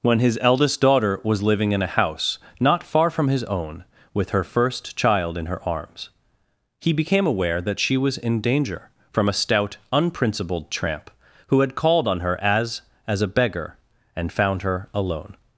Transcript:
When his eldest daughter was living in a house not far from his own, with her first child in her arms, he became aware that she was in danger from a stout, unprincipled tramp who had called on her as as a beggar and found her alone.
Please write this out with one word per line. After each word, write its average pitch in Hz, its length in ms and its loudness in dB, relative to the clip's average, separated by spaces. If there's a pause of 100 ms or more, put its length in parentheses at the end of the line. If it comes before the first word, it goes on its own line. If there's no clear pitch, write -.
When 120 140 4
his 113 240 2
eldest 131 400 2
daughter 117 420 4
was 107 200 0
living 104 300 2
in 98 100 2
a 90 100 -4
house - 460 -2 (200)
not 143 240 2
far 160 280 0
from 151 160 0
his 135 160 0
own, 85 400 -6 (320)
with 101 160 0
her 95 120 2
first - 520 -2
child 90 420 0
in 82 80 -4
her 87 160 -6
arms, - 480 -8 (720)
he 165 120 0
became 180 360 0
aware 90 340 0
that 95 180 -4
she - 180 0
was 131 200 -2
in 117 240 -2
danger 120 480 -2 (240)
from 104 160 2
a - 140 -2
stout, 104 340 0 (160)
unprincipled 110 760 -2
tramp 80 400 -6 (380)
who 135 120 4
had 131 140 0
called 160 320 2
on 92 140 0
her 90 200 -2
as 107 420 0 (260)
as 104 140 0
a 104 60 0
beggar 95 480 -2 (380)
and 87 180 -4
found 98 300 0
her 95 320 -2
alone. 92 420 -4 (220)